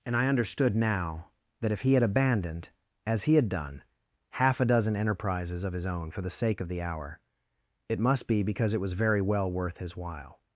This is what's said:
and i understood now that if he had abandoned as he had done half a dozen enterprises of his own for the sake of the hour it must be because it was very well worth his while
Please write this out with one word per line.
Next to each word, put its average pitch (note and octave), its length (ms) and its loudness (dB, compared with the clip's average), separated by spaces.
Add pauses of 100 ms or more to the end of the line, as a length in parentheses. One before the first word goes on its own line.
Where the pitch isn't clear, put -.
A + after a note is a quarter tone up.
and A#2+ 100 -2
i B2 120 2
understood B2 480 2
now F2+ 520 0 (340)
that A2 100 0
if G#2+ 100 -2
he C3 120 4
had B2+ 100 6
abandoned G2+ 680 0 (360)
as A2 180 0
he D#3 120 4
had C3 140 4
done D2 340 -6 (520)
half C3 240 2
a C3 60 4
dozen A2+ 300 4
enterprises F#2 680 -2
of F#2+ 100 -4
his F2+ 120 -4
own F2 240 -4
for F2+ 120 -8
the F2+ 80 -4
sake A2+ 320 -2
of F2 80 -4
the F2 120 -4
hour E2 380 -6 (680)
it G#2+ 120 -2
must B2+ 280 0
be G#2+ 140 2
because G#2 320 0
it G#2+ 80 -2
was F#2+ 120 -4
very G#2+ 280 2
well G2 280 0
worth F2+ 280 -4
his F2 180 -10
while E2 460 -12 (140)